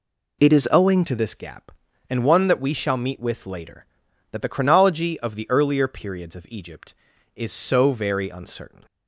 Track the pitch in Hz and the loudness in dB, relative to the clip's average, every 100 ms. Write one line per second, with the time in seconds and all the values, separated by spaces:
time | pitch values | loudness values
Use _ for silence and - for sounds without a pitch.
0 | _ _ _ _ 147 147 - 170 190 190 | _ _ _ _ 6 6 6 4 6 2
1 | 170 113 107 - 80 57 - - _ _ | 2 -2 -4 -4 -14 -16 -20 -20 _ _
2 | _ 127 123 175 190 165 135 151 156 131 | _ -2 4 4 4 0 0 -4 -2 -2
3 | 127 135 117 113 98 90 80 - _ _ | -4 -4 -6 -6 -8 -10 -12 -18 _ _
4 | _ _ _ 110 123 - 131 170 190 160 | _ _ _ -8 -6 -2 2 4 4 2
5 | 170 165 117 107 110 131 143 139 131 - | -6 -4 -8 -8 -2 0 0 0 -4 -6
6 | 101 90 85 92 - 113 87 78 - _ | -10 -10 -10 -14 -14 -14 -14 -18 -20 _
7 | _ _ _ - 110 - - 127 139 120 | _ _ _ -8 -4 -2 2 4 2 2
8 | 104 98 95 87 87 - - - _ _ | -2 -2 -4 -8 -12 -12 -14 -20 _ _